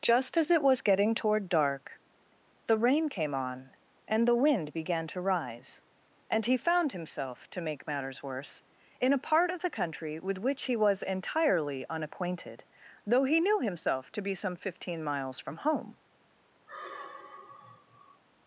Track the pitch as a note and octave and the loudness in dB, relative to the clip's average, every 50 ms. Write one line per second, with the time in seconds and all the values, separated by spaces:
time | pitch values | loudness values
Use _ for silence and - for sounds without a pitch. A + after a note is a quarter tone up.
0 | - - A#3 B3+ C4 - - E4 D4+ D4 E4+ - - C4+ C4 - - G#3 G3 F#3 | 4 4 4 4 4 4 4 4 6 6 4 6 6 6 4 6 6 4 4 4
1 | G3+ A3 A3+ - - G#3+ G#3+ G#3+ G3+ F3 F#3 D#3+ D3 C#3 C#3 C3+ _ - - - | 4 2 2 2 2 2 2 2 2 2 2 4 4 2 0 -4 _ -18 -20 -20
2 | _ _ _ _ _ _ _ _ _ _ _ _ _ - A3+ G#3+ A3 B3 C#4 D#4 | _ _ _ _ _ _ _ _ _ _ _ _ _ 0 2 4 4 4 4 4
3 | E4 D4 - G3+ D#3 D3 C#3+ C3+ C3 B2+ B2+ B2+ C3 C3+ - _ _ _ _ _ | 2 0 0 -2 -2 -2 0 -2 -2 -4 -6 -8 -10 -16 -20 _ _ _ _ _
4 | _ - G#3+ A3 A#3 A3+ A#3+ A#3 C4 D4+ C#4 F#3+ D#3 D3+ - D#3+ D#3+ F3 E3+ E3 | _ -2 2 2 4 4 4 4 4 4 4 2 0 -2 -4 -4 -2 -2 -2 -2
5 | E3 D#3 - F3+ F3+ G3 F#3+ F3 C#3+ B2 A2+ B2 - - - - _ _ _ _ | -2 -4 -6 -4 0 0 0 0 -2 -4 -8 -6 -6 -6 -6 -6 _ _ _ _
6 | _ _ _ _ _ _ - A3+ G#3+ A3+ B3+ B3+ - E4 F4 F4+ E4+ C4+ - F3 | _ _ _ _ _ _ -2 0 2 2 0 2 2 2 2 2 2 0 -2 -4
7 | E3 - - D3+ C3+ C3 B2 - - - - F#3 E3+ D#3 D3+ C#3+ - - D3 C#3+ | -4 -2 -2 -2 -2 -6 -6 -12 -14 -10 -8 -4 -4 -4 -4 -6 -6 -4 -4 -4
8 | C3 C3+ C3 - - C#3 C3 C3 C#3+ - - - _ _ _ _ _ _ _ _ | -4 -6 -8 -8 -8 -6 -6 -6 -4 -4 -6 -6 _ _ _ _ _ _ _ _
9 | B3 C4 C#4 C4 - - D#4 D#4+ F4+ F4 F#4 E4+ - F4 - A#3 F#3 E3 D#3 - | 2 2 2 2 2 2 2 2 2 2 -2 -4 -4 -4 -2 -2 -4 -4 -4 -6
10 | E3 D3+ D3+ E3 F3 F#3+ G3 F#3 G3+ C4 C#4+ - - - B3 G#3+ G#3+ G#3 G3 G3 | -6 -6 -6 -4 -4 -4 -4 0 0 -2 -2 -2 -2 -2 0 2 4 2 2 2
11 | - - F#3+ F#3+ - - - D#4 E4 C#4 F#3+ E3+ D3+ C#3+ C#3 C3 C3 - D#3+ D#3+ | 0 -2 -4 -4 -4 -4 -2 2 2 2 2 2 0 -2 -4 -6 -6 -6 -6 -6
12 | D#3+ D3 - - F3+ F3+ F3+ - - A#2 A2+ - - _ _ - - - - - | -6 -6 -6 -4 -4 -4 -4 -4 -6 -10 -14 -16 -18 _ _ -20 -20 -20 -20 -12
13 | _ G#3 A3+ C4 C#4 C4 D#4 E4 E4+ G4 G#4+ G4+ C#4 G#3+ F3+ E3 - E3+ C3+ C3 | _ 2 2 4 4 4 2 2 4 2 2 2 0 -2 -2 0 0 0 -2 -2
14 | B2+ - - - F#3 G3+ F#3+ - - F#3+ F3+ - - F#3 D#3+ - - F#3+ E3+ E3 | -4 -6 -8 -6 -4 -2 -2 -2 -2 -2 -4 -4 -6 -8 -8 -6 -8 -6 -6 -4
15 | D#3 D3+ C#3+ C#3 C3+ C3 B2+ - - - D#3+ D#3+ - D4 D#4 - - - - _ | -4 -2 -2 -2 -4 -4 -6 -6 -8 -8 -10 -2 0 0 0 0 -4 -8 -16 _
16 | _ _ _ _ _ _ _ _ _ _ _ _ _ - - - - - - - | _ _ _ _ _ _ _ _ _ _ _ _ _ -16 -14 -12 -12 -12 -12 -12
17 | - - - C6+ C6+ C6+ - - - - - - - - - - _ _ _ - | -12 -14 -14 -16 -18 -18 -20 -20 -20 -20 -20 -20 -20 -20 -20 -20 _ _ _ -20
18 | - - - _ _ _ _ _ _ | -20 -20 -20 _ _ _ _ _ _